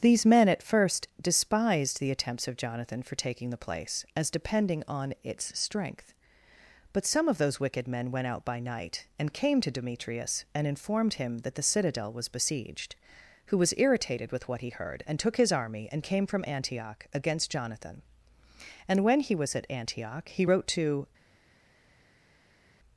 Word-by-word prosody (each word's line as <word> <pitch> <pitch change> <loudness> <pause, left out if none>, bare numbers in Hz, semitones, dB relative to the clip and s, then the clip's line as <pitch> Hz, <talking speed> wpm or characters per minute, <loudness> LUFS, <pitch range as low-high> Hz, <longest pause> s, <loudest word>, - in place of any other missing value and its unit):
These 235 -1 +8
men 225 -2 +10
at 175 - +2
first 205 -5 +3
despised 175 - +3
the 135 - -1
attempts 125 -3 -2
of 125 -2 -6
Jonathan 120 0 -6
for 140 +2 -10
taking 125 -2 -3
the 120 - -6
place, - - -5
as 155 -1 +1
depending 175 -2 0
on 135 -2 -4
its - - -5
strength; - - -3 0.8
but 195 -1 -1
some 310 +8 +4
of 280 - +3
those 145 -4 +1
wicked 130 -2 -2
men 125 0 -4
went 130 0 -2
out 120 -1 -4
by 120 -1 -4
night, 115 -8 -7
and 150 +1 -3
came 280 - +3
to 215 - 0
Demetrius, 120 -2 -4
and 150 0 0
informed 210 +10 0
him 120 -4 -4
that 130 +2 -7
the 150 - -5
citadel 145 - +2
was 120 0 -4
besieged; 125 0 -2 0.5
who 200 - +2
was 175 -3 +5
irritated 135 - +2
with 125 0 -5
what 125 -1 -5
he 120 - -6
heard, - - -9
and 150 -1 -4
took 230 +2 +1
his 240 -6 +6
army, 110 -8 -3
and 155 +1 -3
came 195 +4 0
from 195 -2 -2
Antioch, 125 -6 -5
against 155 +3 0
Jonathan. 115 -2 -7 0.9
And 190 +1 +4
when 250 +6 +6
he 255 -8 0
was 145 -5 -1
at - - -5
Antioch, 115 +3 -7
he 190 -2 +1
wrote 185 +1 +4
to 150 -5 0
145 Hz, 170 wpm, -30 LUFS, 125-195 Hz, 0.9 s, men